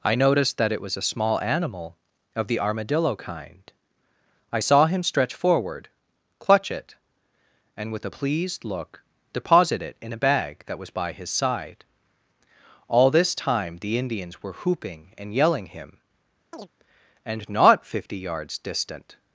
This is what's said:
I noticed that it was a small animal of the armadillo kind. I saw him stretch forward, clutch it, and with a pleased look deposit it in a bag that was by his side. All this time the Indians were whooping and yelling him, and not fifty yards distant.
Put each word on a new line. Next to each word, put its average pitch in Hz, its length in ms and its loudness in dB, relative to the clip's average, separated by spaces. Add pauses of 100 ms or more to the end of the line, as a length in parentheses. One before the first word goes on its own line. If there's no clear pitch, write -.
I 110 120 2
noticed 135 420 2
that 110 140 2
it 101 100 -2
was 98 160 -8
a 95 40 -8
small 110 400 -2
animal 104 540 -4 (400)
of 110 120 -2
the 113 120 0
armadillo 110 560 0
kind. 85 560 -14 (800)
I 117 80 0
saw 143 300 6
him 180 160 -2
stretch - 320 -2
forward, 104 560 -2 (500)
clutch 196 300 4
it, - 240 -8 (840)
and 110 160 -6
with 107 140 -6
a 95 60 -4
pleased 156 560 -4
look 92 380 -6 (280)
deposit 160 500 6
it 78 200 -8
in 113 100 -10
a 113 60 -8
bag 117 500 0
that 85 120 -6
was 92 120 -12
by 87 220 -4
his 90 180 -10
side. 92 540 -4 (1040)
All 123 200 6
this 160 260 2
time 95 460 -2
the 107 160 -2
Indians 110 460 -6
were 95 100 -8
whooping 90 640 -4
and 104 160 -10
yelling 135 340 2
him, 76 300 -16 (1300)
and 110 240 -8
not 143 380 4
fifty 98 320 -6
yards 82 400 -6
distant. - 580 -8 (200)